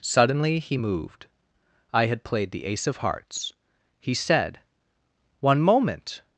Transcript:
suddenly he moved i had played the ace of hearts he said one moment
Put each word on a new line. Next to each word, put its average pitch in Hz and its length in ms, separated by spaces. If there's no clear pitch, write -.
suddenly 143 540
he 143 220
moved 101 500
i 117 140
had 113 160
played 101 300
the 85 140
ace 104 200
of 139 120
hearts - 540
he 127 160
said 117 460
one 139 200
moment 180 640